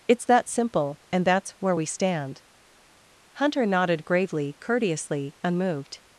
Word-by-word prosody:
It's 240 Hz, 0 st, +4 dB
that 245 Hz, -1 st, +5 dB
simple, 165 Hz, -12 st, -1 dB
and 180 Hz, 0 st, +1 dB
that's 190 Hz, +1 st, +3 dB
where 190 Hz, -2 st, +1 dB
we 160 Hz, -2 st, -1 dB
stand." 155 Hz, -7 st, -2 dB, 0.9 s
Hunter 285 Hz, -3 st, +1 dB
nodded 180 Hz, -5 st, +1 dB
gravely, 160 Hz, -6 st, -1 dB
courteously, 160 Hz, -, -2 dB
unmoved. 175 Hz, -5 st, -3 dB
180 Hz, 125 wpm, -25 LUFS, 155-200 Hz, 0.9 s, that